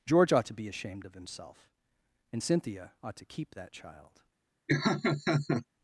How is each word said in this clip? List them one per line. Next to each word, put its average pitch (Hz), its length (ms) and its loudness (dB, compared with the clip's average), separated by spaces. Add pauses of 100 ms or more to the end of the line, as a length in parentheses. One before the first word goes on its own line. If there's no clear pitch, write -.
George 170 260 8
ought 123 140 6
to - 60 -12
be 107 140 -8
ashamed 98 400 -10
of 92 80 -16
himself, 90 560 -16 (640)
and 113 100 -4
Cynthia 107 540 -2 (100)
ought 110 140 -10
to - 80 -20
keep - 300 -10
that 92 160 -14
child." - 540 -20 (1600)